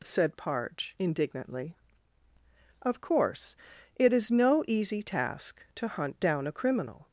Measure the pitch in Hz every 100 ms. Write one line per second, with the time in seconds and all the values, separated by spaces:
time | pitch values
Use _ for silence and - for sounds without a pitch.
0 | - - 156 - - 135 117 - - -
1 | 180 156 147 131 - 127 147 - _ _
2 | _ _ _ _ _ _ _ _ 254 240
3 | - 320 107 - - - - - - -
4 | 254 247 214 240 247 311 - 220 208 208
5 | - 175 123 - - - - - 233 -
6 | 143 - 180 147 139 - 254 254 127 120
7 | -